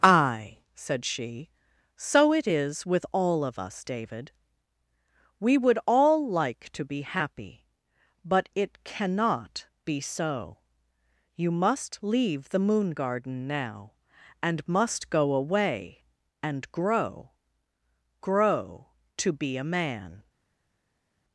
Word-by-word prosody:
"Aye," 125 - +7
said 130 -4 -4
she," 120 +5 -5 0.4
so 300 +1 +6
it 315 -1 +1
is 145 +1 0
with 180 -1 +1
all 175 -5 +2
of 125 -6 -6
us, 95 +2 -9
David. 115 -2 -9 1.1
We 245 +7 +5
would 250 -3 +5
all 290 +5 +6
like 160 - -2
to 155 - -6
be 140 0 -7
happy, 140 - -5 0.6
but 190 +2 +2
it 200 0 -3
cannot 210 +2 -1 0.2
be 150 -3 -3
so. 145 -5 -4 0.8
You 170 0 -1
must 195 +11 0
leave 205 - 0
the 190 - +1
moon 205 -1 +2
garden 130 -2 -5
now, 110 -8 -6 0.5
and 165 -1 -2
must 195 +7 0
go 145 -4 +3
away 165 - -1 0.4
and 140 -3 -5
grow 205 +5 -1 0.9
grow 205 +2 +1 0.3
to 190 - +2
be 140 -4 -4
a 130 - -5
man." 125 - -4
160 Hz, 115 wpm, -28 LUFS, 130-195 Hz, 1.1 s, Aye